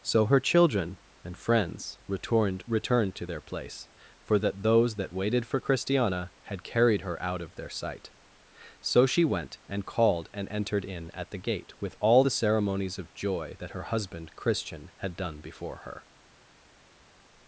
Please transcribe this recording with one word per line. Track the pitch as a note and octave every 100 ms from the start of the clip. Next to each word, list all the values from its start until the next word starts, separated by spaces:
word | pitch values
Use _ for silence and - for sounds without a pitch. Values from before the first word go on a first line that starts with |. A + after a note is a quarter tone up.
So | - A2 A2
her | C3+
children | - E3+ E3+ G#2+ E2 F#2+ _ _
and | F2+ F2
friends | - A#2 F2 E2 - - -
returned | G2 - A2+ G#2 F#2+
returned | - A2+ - B2 G2+
to | - F2
their | E2
place, | - F2 C#2+ - - - - -
for | - G#2
that | G2+ F#2+
those | G#2+ A2+ A#2+
that | G#2 E2
waited | F#2 G2+ B2
for | A#2 C3
Christiana | - C3 - C3+ A2+ F2+ F2 _
had | - F#2+
carried | - A#2 A#2+ G#2
her | F#2+ E2+
out | F2+ F#2
of | E2+
their | - E2
sight. | - E2+ D2 - _ _ _ _ - - -
So | - B2
she | C3 -
went | D#3+ F#2 D2 - -
and | G2+
called | - - A2+ F2 E2+
and | G#2 F#2+
entered | G#2+ G#2 G#2
in | G2 F2+ E2
at | F2+ F2
the | F#2+
gate | G#2 F#2+ - -
with | F#2+ -
all | G#2+ B2
the | C3+ -
ceremonies | G#2+ A2 G2+ G2 F#2+ F2+
of | E2
joy | - G2+ F#2 D#2 -
that | F2
her | F#2
husband | F2 A2+ G2+ E2+ D#2+
Christian | - A#2+ G#2+ - D#2 D2 -
had | G2
done | E2+ F2 D2+
before | - - E2+ C2
her. | - - - _ _ _ _ _ _ _ _ _ - _ _ _